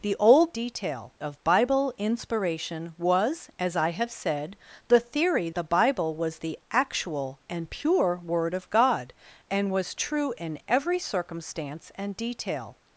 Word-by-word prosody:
The 205 -1 -1
old 275 +8 +7
detail 230 -4 -5
of 145 -1 -8
Bible 265 +9 +4
inspiration 175 -7 -3
was, 185 - +1
as 180 -1 -2
I 160 +1 +2
have 235 +7 -3
said, 155 -2 -4 0.3
the 240 -1 +9
theory 295 - +1
the 175 -1 -2
Bible 170 - +2
was 160 0 -3
the 160 -1 -6
actual 145 - -1
and 170 -2 -6
pure 285 - +2
word 165 0 -1
of 185 0 -5
God, 230 - +3 0.4
and 200 0 +1
was 190 -1 -1
true 290 -4 -1
in 160 -3 -7
every 285 +10 +2
circumstance 165 - -6
and 200 0 -6
detail. 235 +1 -5
190 Hz, 145 wpm, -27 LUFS, 165-240 Hz, 0.4 s, the